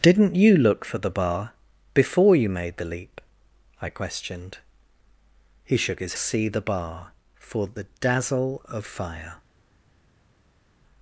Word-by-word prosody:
"Didn't 190 +2 +7
you 200 +1 +8
look 110 -7 +3
for - - -6
the - - -4
bar 95 +4 -3 0.4
before 180 +8 +6
you 120 -10 +2
made 90 -2 -6
the 85 - -7
leap?" 85 +2 -12 0.6
I - - -7
questioned. 90 0 -9 1.1
He - - +1
shook - - -2
his - - -6
see 110 -1 -1
the 110 0 -4
bar 85 -6 -6 0.2
for 105 -2 -6
the 105 0 -12 0.2
dazzle 130 +1 -1
of 110 -2 -8
fire. 85 -3 -10
105 Hz, 130 wpm, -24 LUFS, 90-130 Hz, 1.1 s, you